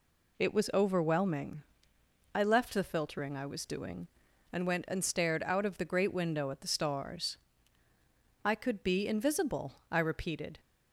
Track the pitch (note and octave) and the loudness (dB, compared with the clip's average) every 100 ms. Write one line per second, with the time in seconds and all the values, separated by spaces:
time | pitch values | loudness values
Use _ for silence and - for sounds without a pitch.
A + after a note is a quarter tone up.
0 | _ _ _ _ F3+ G#3+ G3 F#3+ G3 F#3 | _ _ _ _ 2 2 2 2 4 4
1 | D#3+ D#3+ G3 D3 C#3 D3+ - _ _ _ | 4 2 2 0 -4 -10 -14 _ _ _
2 | _ _ _ G3 G#3 A3+ A#3+ G#3 F3 E3+ | _ _ _ 0 4 4 4 -4 -2 -2
3 | D3+ - C#3+ C#3+ C#3 D#3 - D3 - - | -2 -4 -4 -4 -6 -8 -6 -6 -6 -10
4 | E3+ _ _ _ _ F3+ F3+ F3+ - F#3+ | -12 _ _ _ _ -2 0 0 -2 -2
5 | E3+ - E3+ D#3+ - F#3+ G#3 F3 E3+ F3+ | 0 0 2 2 2 0 0 -4 -2 2
6 | G3 F3+ E3+ D3+ C#3 C3+ F3+ - D#3 C#3 | 2 0 0 0 -2 -4 -4 0 0 -2
7 | - - - - _ _ _ _ _ _ | -6 -6 -6 -8 _ _ _ _ _ _
8 | _ _ _ _ G#3 G#3+ B3+ G3+ F#3+ F#3 | _ _ _ _ -2 0 -2 -2 0 0
9 | G3+ G#3+ C4+ D4+ D4+ C#3+ C#3 - _ E3 | 2 2 2 2 0 -2 -6 -12 _ 0
10 | D#3+ D#3 F3+ D3+ D3+ D#3 _ _ _ | 0 -2 -4 -4 -8 -12 _ _ _